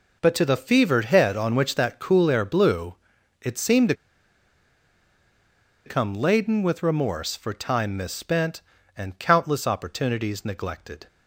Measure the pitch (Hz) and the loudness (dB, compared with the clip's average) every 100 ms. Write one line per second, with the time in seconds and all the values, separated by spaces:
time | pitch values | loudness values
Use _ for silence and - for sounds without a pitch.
0 | _ _ 170 170 156 131 - 254 220 123 | _ _ 0 2 0 0 2 2 4 2
1 | 110 185 113 98 113 120 139 - 120 - | 4 4 4 0 0 0 0 0 -2 -4
2 | - 185 165 123 101 175 190 87 87 - | 2 2 4 2 0 2 2 2 -6 -14
3 | _ _ _ _ 127 - - 247 233 139 | _ _ _ _ -8 -6 2 4 4 0
4 | _ _ _ _ _ _ _ _ _ _ | _ _ _ _ _ _ _ _ _ _
5 | _ _ _ _ _ _ _ _ - 139 | _ _ _ _ _ _ _ _ -6 -4
6 | 104 101 147 220 220 220 185 160 170 156 | -2 -2 0 0 0 0 0 0 -2 0
7 | 131 82 80 - - - - 123 104 98 | -2 -4 -8 -8 -8 -8 -4 -2 -2 -6
8 | 90 - - 165 165 - _ _ _ - | -8 -10 -4 -2 -2 -6 _ _ _ -10
9 | 95 92 - 170 151 139 123 101 - - | -10 -8 2 2 2 -2 -2 -4 -6 -4
10 | 131 117 110 104 107 95 95 87 - 76 | -4 -2 -4 -6 -8 -8 -8 -10 -14 -18
11 | - _ | -18 _